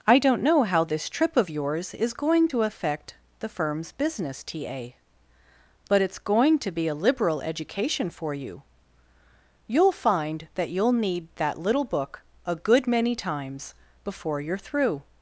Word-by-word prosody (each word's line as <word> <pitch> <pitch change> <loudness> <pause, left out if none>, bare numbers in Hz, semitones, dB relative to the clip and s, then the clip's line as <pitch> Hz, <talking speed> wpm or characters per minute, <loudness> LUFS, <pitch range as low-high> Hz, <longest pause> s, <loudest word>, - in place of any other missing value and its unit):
"I 235 +3 +10
don't 270 -2 +4
know 305 0 +5
how 175 -7 +3
this 155 -1 -3
trip 325 -1 0
of 215 -8 +4
yours 155 +3 -3
is 230 +1 -2
going 330 +2 +4
to 250 -8 0
affect 160 -9 -3 0.2
the 220 - -5
firm's 160 -4 -4
business, 215 - -4
T 160 - -7
A 125 -1 -8 0.9
But 200 -1 +5
it's 190 -1 -3
going 260 +9 +4
to 200 - -3
be 165 -2 -2
a 155 - -1
liberal 200 - +2
education 165 - -3
for 160 -2 -6
you. 140 -2 -9 1.0
You'll 340 - +5
find 160 - 0
that 180 -3 -2
you'll 200 +8 +2
need 180 -8 -1
that 150 -3 -2
little 225 - +1
book 140 - -4 0.2
a 175 - 0
good 230 +10 +4
many 240 0 +2
times 135 -6 -6 0.3
before 160 -7 -4
you're 165 +6 -3
through. 245 - -1
185 Hz, 165 wpm, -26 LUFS, 155-240 Hz, 1.0 s, I